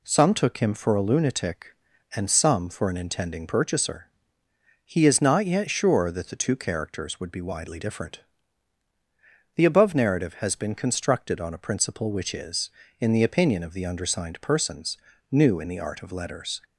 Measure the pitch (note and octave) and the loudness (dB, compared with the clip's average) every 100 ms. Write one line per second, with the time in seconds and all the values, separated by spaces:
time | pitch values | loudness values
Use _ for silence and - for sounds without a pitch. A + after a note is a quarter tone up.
0 | - - E3 A3 C3+ - A2 G#2 - G2+ | 0 4 6 4 0 2 -2 0 0 2
1 | G2 C#3+ D3 - F2+ E2+ - _ _ _ | 2 2 2 -2 -6 -6 -16 _ _ _
2 | _ - G2 - D#3+ G#2+ F2 - G2 F2+ | _ -6 0 2 4 2 -2 -2 -2 -2
3 | F2 - F2 E2 D#2+ - D#3 D#3 - - | -6 -6 -6 -6 -2 -2 0 -2 -4 -6
4 | - _ _ _ _ _ _ _ _ E3+ | -18 _ _ _ _ _ _ _ _ 6
5 | D3+ - C#3 E3 G3 F#3 G#3 - G3 B2 | 6 6 4 4 2 -2 -2 0 4 4
6 | F2 F2 - - - C3 - E2 D2+ - | 2 -4 -8 -6 -2 -2 -2 -4 -6 -8
7 | D#2 - F2+ F#2 F2 E2 E2 E2 G#2 - | -10 -8 -8 -8 -8 -8 -10 -8 -8 -8
8 | E2 - _ _ _ _ _ _ _ _ | -12 -12 _ _ _ _ _ _ _ _
9 | _ _ _ _ _ - E3+ E3 G#3+ D3+ | _ _ _ _ _ 2 4 6 4 4
10 | A2+ F2+ F2 - G2+ - G#2+ G#2+ B2+ - | 2 0 -4 -4 -4 -2 -4 -2 -2 0
11 | - B2 - F2 E2+ E2 - G2+ - - | 0 0 0 -6 -6 -8 -6 -2 -2 -2
12 | A2 G2+ F2 F2+ D2+ F2 - _ - _ | -4 -4 -6 -8 -8 -8 -8 _ -20 _
13 | A2+ A2+ A2+ - F3 F#2 E2 F#2 F2+ F2 | 2 4 4 4 2 2 -4 -6 -6 -4
14 | F2 - E2+ E2+ - D3+ - C#2+ - - | -4 -4 -6 -8 -2 -2 -2 -6 -10 -12
15 | _ _ _ C3+ D3 F2 E2 F#2 D#2 D2+ | _ _ _ 4 4 2 -4 -6 -8 -8
16 | F2+ F2+ E2+ - - - _ | -10 -8 -8 -10 -10 -12 _